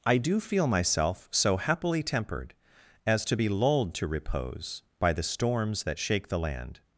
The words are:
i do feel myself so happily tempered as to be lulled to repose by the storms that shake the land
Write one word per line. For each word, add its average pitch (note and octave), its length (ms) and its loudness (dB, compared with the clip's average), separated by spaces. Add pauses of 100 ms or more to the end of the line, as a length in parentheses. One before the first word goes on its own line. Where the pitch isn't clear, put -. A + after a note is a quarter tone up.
i B2 120 6
do D#3 220 2
feel F#3+ 280 0
myself F2+ 640 2
so F#2+ 260 2
happily E3 440 0
tempered F2+ 520 -4 (520)
as A2 200 2
to A#2 120 0
be G#2+ 140 2
lulled A2 460 2
to - 120 -4
repose C#2+ 760 -4 (180)
by F2 140 4
the E2+ 100 -2
storms A2+ 600 -2
that D2+ 160 -4
shake - 300 -2
the F2+ 100 -2
land C#2 400 -6 (180)